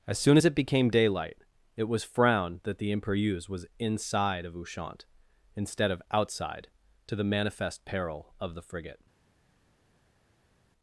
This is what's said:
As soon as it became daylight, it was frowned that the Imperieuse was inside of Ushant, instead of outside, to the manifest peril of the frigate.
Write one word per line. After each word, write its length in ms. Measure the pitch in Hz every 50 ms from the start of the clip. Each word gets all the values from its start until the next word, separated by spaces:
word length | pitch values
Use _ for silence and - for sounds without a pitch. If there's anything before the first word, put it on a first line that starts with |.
| _
As 100 | - 104
soon 200 | - - 139 143
as 100 | 156 151
it 100 | 170 143
became 360 | 151 139 - 143 131 127 117
daylight, 460 | 104 117 113 107 95 87 82 78 - _ - _ _ _ _ _ _
it 80 | - 110
was 180 | 107 117 107
frowned 580 | - - - 123 120 120 117 101 90 87 87 90
that 160 | - 110 95 -
the 120 | 107 104
Imperieuse 580 | 104 104 - 107 98 101 104 107 95 85 87 -
was 180 | 98 90 85 - _ -
inside 680 | 117 110 110 104 - - - 101 101 101 95 90 87
of 100 | 87 82
Ushant, 480 | 87 85 - - 92 82 78 - - - _ _ - _ _ _ _ _ _ _
instead 360 | 104 101 - - - 107 101
of 120 | 92 87 - _
outside, 580 | - 107 104 - - - 85 76 76 76 - _ _ _ _ _ _ _ _
to 80 | - 117
the 80 | 101
manifest 640 | 104 101 101 101 104 104 - - 101 87 - - _
peril 480 | - - 95 90 82 78 76 - - - -
of 160 | 104 90 82
the 80 | 85
frigate. 380 | - - - 87 78 78 - _ _ _ _ _ _ _ _ _ _ _ _ _ _ _ _ _ _ _ _ _ _ _ _ _ _ _ _ _ _ _ _ _ _ _ _ _